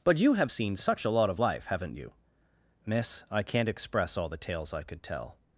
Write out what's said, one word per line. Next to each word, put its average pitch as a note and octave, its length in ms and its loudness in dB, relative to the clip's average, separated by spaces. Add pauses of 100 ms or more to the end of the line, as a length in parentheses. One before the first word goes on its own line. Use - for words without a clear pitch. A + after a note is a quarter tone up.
But F3 140 6
you C4 160 6
have F3 180 2
seen G2+ 280 0
such - 280 -2
a A2 60 2
lot A2 180 6
of F#2 120 -2
life, F#2+ 280 0
haven't F2 300 -4
you?" A#1+ 200 -12 (720)
"Miss, A2+ 440 -2
I G#2 140 0
can't A2+ 260 0
express - 480 -2
all E2+ 120 -2
the D#2+ 80 -8
tales E2 360 -6
I D2+ 100 -6
could D#2+ 200 -14
tell. B1 340 -8 (200)